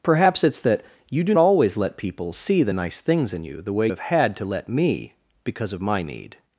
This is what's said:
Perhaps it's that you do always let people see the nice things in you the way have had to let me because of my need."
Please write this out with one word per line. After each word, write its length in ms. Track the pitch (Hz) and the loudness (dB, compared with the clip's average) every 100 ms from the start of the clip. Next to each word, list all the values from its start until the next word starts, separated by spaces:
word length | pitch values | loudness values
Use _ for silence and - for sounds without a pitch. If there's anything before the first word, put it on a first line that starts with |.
Perhaps 400 | - 160 185 180 | 2 4 4 4
it's 160 | 160 - | 0 2
that 240 | 127 104 - _ _ | 0 0 -2 _ _
you 140 | 143 | -2
do 120 | 175 202 | 2 4
always 380 | 175 190 107 107 | 6 4 2 2
let 200 | 95 - | -4 -4
people 360 | 98 85 87 | -8 -6 -8
see 300 | 82 - 190 | -8 0 2
the 120 | 110 | 2
nice 280 | 92 87 - | 0 -4 -4
things 340 | - 165 131 | -2 0 0
in 100 | 85 | -6
you 180 | 80 71 | -10 -10
the 120 | 101 | -4
way 140 | 101 110 | 0 0
have 120 | 90 | -2
had 380 | - 165 117 98 | 0 2 2 -2
to 80 | |
let 240 | 98 95 - | -6 -6 -4
me 460 | 123 170 87 55 _ _ _ | -2 0 -2 -8 _ _ _
because 300 | - - 107 | -10 -6 -8
of 80 | 92 | -4
my 220 | 98 101 | -2 -2
need." 340 | 80 58 50 - _ | -4 -10 -16 -20 _